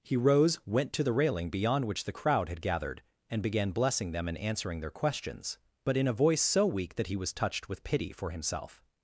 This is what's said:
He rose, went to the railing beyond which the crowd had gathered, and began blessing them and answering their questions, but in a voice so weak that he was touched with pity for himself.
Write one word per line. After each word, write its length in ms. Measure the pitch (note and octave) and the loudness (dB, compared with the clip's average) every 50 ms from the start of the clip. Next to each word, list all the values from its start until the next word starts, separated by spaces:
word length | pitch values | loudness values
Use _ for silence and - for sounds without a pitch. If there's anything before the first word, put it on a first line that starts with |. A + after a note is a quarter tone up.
| _ | _
He 140 | - C3+ | 0 0
rose, 420 | B2 A#2+ C#3 C#3+ C#3+ D#3 E3+ E3 - _ | 4 6 6 8 8 6 6 4 -2 _
went 280 | G#2+ G2+ B2+ D3 B2+ - | 0 0 0 0 0 -2
to 100 | - C#3+ | 0 0
the 100 | C3 A2+ | 2 2
railing 380 | B2 D3+ D3+ A2 E2+ E2+ E2+ | 2 2 2 0 0 -2 -2
beyond 340 | D#2 F#2+ G2+ A2+ C3 C#3 C3 | -2 0 0 2 2 2 0
which 200 | G#2+ F#2+ - - | -2 -4 -4 -6
the 120 | - - | -8 -8
crowd 320 | - - D3+ C#3+ A2+ F2 | 0 2 2 4 4 2
had 140 | D#2+ F2 D#2+ | -2 -4 -4
gathered, 400 | - G2 F2 D#2+ D2+ C2+ B1+ - _ _ _ _ _ _ | -2 -2 -2 -2 -2 -6 -8 -10 _ _ _ _ _ _
and 120 | A#2 A2 G2+ | -4 -2 -2
began 280 | A2 G2+ G#2+ G2+ G2 | 0 0 0 0 0
blessing 400 | F2 A2+ B2 C3+ - - G#2+ F2 | 0 2 2 2 0 -2 -4 -4
them 180 | D#2+ E2+ E2+ F2 | -2 -2 -2 -2
and 80 | E2+ | -4
answering 420 | - G2+ A2 A2 - - F#2+ E2+ D#2+ | -4 -4 -4 -4 -4 -4 -6 -6 -4
their 100 | D#2 D2+ | -6 -8
questions, 680 | - - - D3+ - - - - B1+ - - - - _ _ _ _ _ _ | -6 -2 -2 -2 -2 -2 -8 -8 -10 -8 -10 -12 -12 _ _ _ _ _ _
but 140 | C3+ B2+ | 0 0
in 100 | C3 C3 | 2 2
a 60 | C3 A#2 | 0 2
voice 260 | G#2 C#3 E3 D#3+ D3+ | 4 4 4 4 4
so 260 | - - - F#3+ G#3 | 0 2 2 2 2
weak 300 | G3 B2 G2 F#2 F2 - | 2 2 -2 -4 -4 -4
that 120 | - G#2+ | -4 -2
he 100 | F#2 G2 | -2 -2
was 160 | F#2+ F#2 - - | -4 -4 -6 -2
touched 340 | - A2+ G2 - - - | -2 -2 -2 -2 -6 -6
with 160 | - G2 - _ | -6 -10 -8 _
pity 300 | - - C#3+ E2+ E2+ - | -2 -2 -2 -2 -4 -6
for 160 | - - E2+ | -6 -6 -6
himself. 520 | E2+ E2 D#2 - - D#2 - - - - _ _ _ _ | -6 -4 -4 -4 -6 -6 -8 -10 -16 -20 _ _ _ _